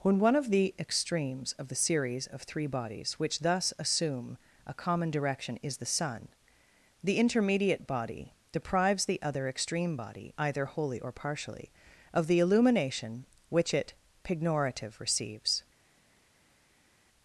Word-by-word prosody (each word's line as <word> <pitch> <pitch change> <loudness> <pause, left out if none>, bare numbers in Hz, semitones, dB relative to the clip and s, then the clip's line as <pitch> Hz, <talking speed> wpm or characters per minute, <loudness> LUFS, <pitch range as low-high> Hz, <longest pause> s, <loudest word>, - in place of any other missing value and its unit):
"When 195 +1 +5
one 225 +6 +6
of 290 -5 +2
the 195 -1 +4
extremes 140 -5 -1
of 140 - -9
the 130 - -9
series 130 -3 +2
of 135 - -14
three 155 -1 -5
bodies 125 -7 -4
which 155 0 -1
thus 175 +2 +3
assume 140 -5 0 0.3
a - - -10
common 175 -2 -1
direction 135 -5 -2
is 140 -3 -5
the 120 - -10
Sun, 130 - -1 0.7
the 200 +4 +2
intermediate 200 -5 +3
body 115 -4 -6 0.2
deprives 190 +3 +2
the 195 -2 -1
other 140 -3 -3
extreme 170 +5 -1
body, 115 -4 -11
either 145 -2 -1
wholly 135 -5 -4
or 125 - -7
partially, 145 +6 -8 0.4
of 170 -1 +2
the 175 -1 +5
illumination 175 - +4 0.2
which 170 +1 +2
it - - 0 0.3
pignorative 150 - -2
receives. 110 -1 +1
155 Hz, 135 wpm, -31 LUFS, 130-185 Hz, 0.7 s, one